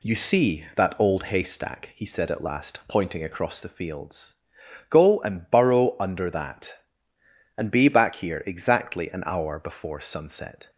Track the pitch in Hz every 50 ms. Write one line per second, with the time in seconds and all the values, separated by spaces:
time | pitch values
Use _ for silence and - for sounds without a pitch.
0 | - 101 113 - - - - 190 156 104 80 76 - - - - 95 - - -
1 | 110 101 95 92 - - 104 95 90 - - - - - - - - - _ _
2 | 107 - - 92 85 80 - - - 78 73 76 - - - - _ - - 107
3 | 95 90 - 82 80 78 - - 92 - - - - 87 - - 92 82 78 71
4 | 71 71 - - - - _ _ _ _ _ _ - - - - _ _ - 160
5 | 180 196 214 - - 107 95 87 90 _ - 117 123 127 123 123 127 120 - -
6 | 98 95 92 87 92 90 80 80 73 67 - _ - - - _ _ _ _ _
7 | _ _ _ _ _ _ _ _ _ _ _ - 110 104 95 123 131 143 - 117
8 | 113 85 - - - 85 80 76 - 101 90 87 - - 120 120 - - - 90
9 | 82 - - 95 - - 92 90 80 78 76 80 _ 78 - - - 80 76 73
10 | - - - 80 78 73 - - 73 - - _ - _ _